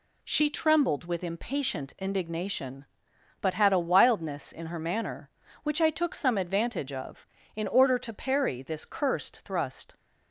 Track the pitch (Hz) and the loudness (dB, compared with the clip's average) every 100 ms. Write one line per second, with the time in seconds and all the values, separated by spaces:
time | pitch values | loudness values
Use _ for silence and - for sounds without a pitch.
0 | _ _ - - 302 - 311 311 226 143 | _ _ -6 0 0 2 2 4 4 0
1 | 170 175 175 170 - 285 262 165 139 - | -2 -2 -2 -6 -4 -2 -2 -4 -6 -6
2 | 190 196 165 165 190 - 135 135 - _ | -2 -2 -2 -4 -4 -4 -6 -8 -16 _
3 | _ _ _ _ 190 180 208 185 170 180 | _ _ _ _ -2 4 4 4 4 6
4 | 247 202 160 143 - - 160 165 165 208 | 6 4 -2 -6 -10 -8 -6 -4 -2 -2
5 | 175 127 143 _ _ - 294 294 320 311 | -4 -8 -12 _ _ -6 -4 2 2 2
6 | 339 - 269 214 175 196 233 196 135 135 | -4 0 0 2 0 0 0 -2 -4 -6
7 | - - - _ _ - 214 247 269 247 | -6 -12 -20 _ _ -6 2 6 6 4
8 | 240 208 - 277 226 123 135 156 - - | -2 -6 -2 0 0 -2 -4 -6 -6 -2
9 | 285 165 - - - 190 135 - - - | 0 0 -2 -8 -4 -2 -2 -6 -16 -20
10 | _ _ _ | _ _ _